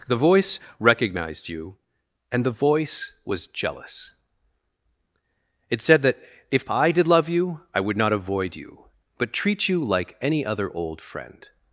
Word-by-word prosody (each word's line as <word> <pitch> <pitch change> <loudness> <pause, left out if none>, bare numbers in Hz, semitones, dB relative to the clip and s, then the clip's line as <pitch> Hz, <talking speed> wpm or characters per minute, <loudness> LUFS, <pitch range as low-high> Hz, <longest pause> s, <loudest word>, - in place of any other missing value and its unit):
The 125 - +1
voice 190 +8 +5 0.2
recognized 100 - +1
you 85 +3 -11 0.5
and 125 0 0
the 130 - +1
voice 150 - 0
was - - -3
jealous!... - - -7 1.6
It - - -1
said 160 -3 +7
that, 130 -2 +3 0.3
if 135 -1 0
I 165 - +3
did 175 0 +3
love 165 -1 +5
you, 175 -1 -1
I 100 - +2
would 105 +1 -3
not 110 0 +2
avoid 95 -3 -3
you, - - -17 0.3
but - - -3
treat 205 -1 +1
you 175 -4 0
like 95 -4 -2
any 145 +1 0
other 105 -2 -4
old 80 -2 -7
friend. - - -14
130 Hz, 155 wpm, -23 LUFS, -, 1.6 s, said